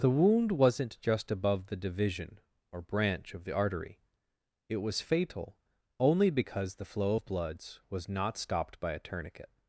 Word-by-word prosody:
The 130 - +7
wound 205 - +6
wasn't 130 - +4
just 110 -1 0
above 100 -2 0
the 105 - -5
division 95 0 -3 0.3
or 90 - -9
branch 100 +2 -1
of 85 -3 -11
the - - -7
artery. 100 -5 -2 0.7
It 110 - -1
was 105 0 -1
fatal 170 +2 -2 0.4
only 165 +10 +6
because 100 - -2
the 100 - -10
flow 100 0 0
of 110 - 0
bloods 85 -6 -6
was 95 -1 -6
not 100 +3 -2
stopped - - -3
by - - -2
a - - -5
tourniquet. - - -10
105 Hz, 165 wpm, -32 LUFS, 95-125 Hz, 0.7 s, The